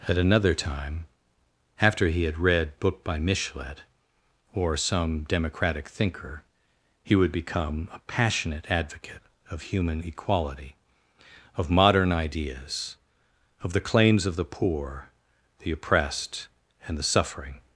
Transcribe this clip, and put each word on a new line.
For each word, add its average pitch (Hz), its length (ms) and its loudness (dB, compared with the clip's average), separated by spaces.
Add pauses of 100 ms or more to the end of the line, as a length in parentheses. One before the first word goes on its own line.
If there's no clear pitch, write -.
At 90 100 2
another 92 380 4
time, 73 500 -8 (720)
after 107 280 4
he 85 160 0
had 80 160 -2
read 85 400 2
book - 240 -2
by 82 160 -4
Michelet 76 640 -4 (680)
or 85 240 0
some 80 480 -2
democratic 82 640 -2
thinker, - 560 -4 (600)
he 107 120 4
would 92 160 4
become 80 640 -4
a - 140 -18
passionate 82 600 -2
advocate - 520 -4 (300)
of 85 100 -8
human 85 420 -2
equality, 73 720 -4 (800)
of 82 140 -2
modern 92 420 6
ideas, 78 880 -6 (640)
of 87 120 -6
the 95 80 0
claims 110 440 6
of 90 100 -2
the 85 100 -2
poor, 71 680 -4 (480)
the 85 120 -6
oppressed, - 760 0 (400)
and 82 100 -4
the 71 60 -6
suffering. 71 580 -2 (140)